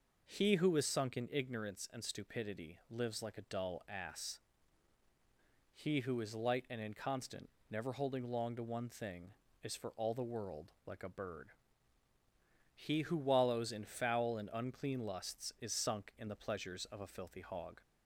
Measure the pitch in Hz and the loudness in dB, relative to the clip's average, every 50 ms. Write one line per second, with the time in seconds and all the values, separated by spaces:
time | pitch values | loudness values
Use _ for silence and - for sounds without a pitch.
0 | _ _ _ _ _ - - - 196 208 208 160 175 190 165 151 135 - - 151 | _ _ _ _ _ -14 0 4 6 6 8 8 8 6 6 6 4 4 2 2
1 | 135 123 - 131 123 - - 143 131 131 123 113 107 101 92 - - - - 117 | 2 2 0 -2 -4 0 0 0 0 0 -2 -4 -4 -4 -6 -6 -10 -8 -8 -6
2 | 107 - - - 98 - - 123 110 104 98 85 85 78 87 - - - 113 117 | -6 -4 -4 -6 -8 -4 -4 -4 -2 -2 -4 -6 -8 -10 -12 -16 -16 -10 -2 -2
3 | 120 113 107 - 117 107 - - 101 _ - 98 95 92 87 - - - 101 95 | 0 0 0 -4 -6 -6 -6 -8 -10 _ -2 0 0 0 -2 -4 -6 -6 -6 -6
4 | 90 87 85 - - - - - _ _ _ _ _ _ _ _ _ _ _ _ | -6 -6 -6 -6 -6 -6 -8 -8 _ _ _ _ _ _ _ _ _ _ _ _
5 | _ _ _ _ _ _ _ _ _ _ _ _ _ _ _ - - 151 151 143 | _ _ _ _ _ _ _ _ _ _ _ _ _ _ _ -4 0 2 2 2
6 | 120 131 127 120 110 104 113 110 113 123 123 131 - - 127 113 107 107 104 - | 2 2 0 0 0 -2 -2 0 2 4 2 2 0 -4 -6 -4 -4 -4 -6 -2
7 | - 139 135 131 123 - - - - - _ _ _ _ 107 107 113 131 123 135 | -2 0 0 0 -4 -8 -10 -12 -12 -14 _ _ _ _ -4 -2 0 -2 0 0
8 | 143 135 131 131 123 120 120 120 117 117 120 117 117 117 117 117 120 117 - - | 0 0 0 -2 -2 0 2 2 2 2 0 -2 -2 -2 0 -2 -2 -4 -4 -4
9 | 117 101 90 87 87 95 - _ _ _ - _ - 110 - - - 117 - - | -4 -4 -4 -6 -12 -14 -18 _ _ _ -20 _ -6 -6 -6 -4 -6 -6 -2 0
10 | 113 110 117 131 123 117 117 113 104 95 78 76 80 - - _ _ - 98 - | 2 2 2 2 -2 -2 -2 -2 -2 -4 -6 -6 -10 -12 -18 _ _ -12 -10 -8
11 | - 95 90 - 98 90 82 76 67 - - _ _ _ _ _ _ _ _ _ | -8 -8 -6 -4 -6 -6 -6 -10 -12 -16 -20 _ _ _ _ _ _ _ _ _
12 | _ _ _ _ _ _ _ _ _ _ _ _ _ _ _ - - - 151 160 | _ _ _ _ _ _ _ _ _ _ _ _ _ _ _ -10 0 2 2 2
13 | 147 - 175 156 135 135 135 127 127 123 120 117 117 113 113 107 104 - - - | 2 2 0 2 4 8 8 10 10 8 6 4 2 0 -2 -6 -6 -8 -2 0
14 | 127 120 117 120 120 117 117 107 104 95 - 113 120 127 123 - - 139 131 127 | 2 4 4 4 4 2 2 -2 -4 -2 -2 -2 -2 -2 -4 -2 -2 -2 0 0
15 | 113 104 92 90 - - - - - - - - 123 107 - - - 131 110 104 | -2 -2 -2 -2 -4 -6 -8 -6 -10 -10 -8 -8 -6 -4 -2 0 2 2 0 0
16 | 95 - _ - 120 104 104 - - - 107 98 - 92 90 90 - - - 101 | -4 -10 _ -8 -6 -6 -6 -4 -2 -2 0 0 -2 -6 -6 -6 -8 -8 -6 -8
17 | 98 - - - 92 85 - 92 82 - 95 87 82 82 82 - - _ _ _ | -8 -8 -6 -8 -8 -8 -8 -12 -8 -6 -6 -4 -4 -6 -12 -14 -20 _ _ _
18 | _ | _